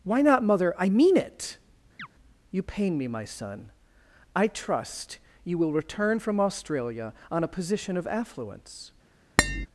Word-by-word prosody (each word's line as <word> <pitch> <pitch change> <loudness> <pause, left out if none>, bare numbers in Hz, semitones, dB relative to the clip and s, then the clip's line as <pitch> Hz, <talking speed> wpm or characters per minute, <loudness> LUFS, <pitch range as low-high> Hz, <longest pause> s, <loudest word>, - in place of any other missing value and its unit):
"Why 220 +7 +2
not, 270 -4 +7
Mother? 195 -5 +4
I 185 +1 +2
mean 300 - +7
it." - - -4 0.9
"You 190 0 -2
pain 190 -4 -2
me, 135 -3 -3
my 110 -3 -6
son. 100 +1 -11 0.6
I - - +4
trust - - -5 0.3
you 175 -1 -3
will 160 -2 +2
return 210 +8 0
from 215 -2 -1
Australia 130 - -3 0.2
on 165 0 0
a 160 - -1
position 190 +1 -4
of 175 - -4
affluence. 215 - -8
185 Hz, 140 wpm, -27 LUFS, 150-210 Hz, 0.9 s, not